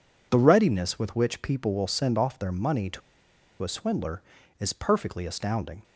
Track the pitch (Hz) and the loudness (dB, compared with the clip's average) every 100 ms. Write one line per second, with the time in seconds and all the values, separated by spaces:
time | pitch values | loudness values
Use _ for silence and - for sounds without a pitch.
0 | _ _ _ 123 135 202 202 95 90 - | _ _ _ 6 8 8 6 2 -2 -4
1 | 110 117 120 - - 131 110 98 98 - | -4 0 0 -2 -4 -2 -2 -2 -2 -2
2 | 135 110 127 - 95 90 131 139 95 - | 0 0 0 -2 -6 -2 -2 -2 -4 -8
3 | _ _ _ _ _ _ 92 - 220 202 | _ _ _ _ _ _ -6 -4 -4 -2
4 | 80 82 _ - _ _ 202 - - 214 | -4 -8 _ -20 _ _ -8 -4 0 0
5 | 110 - 87 - 101 110 80 82 - | 0 -6 -8 -4 -2 -2 -4 -12 -18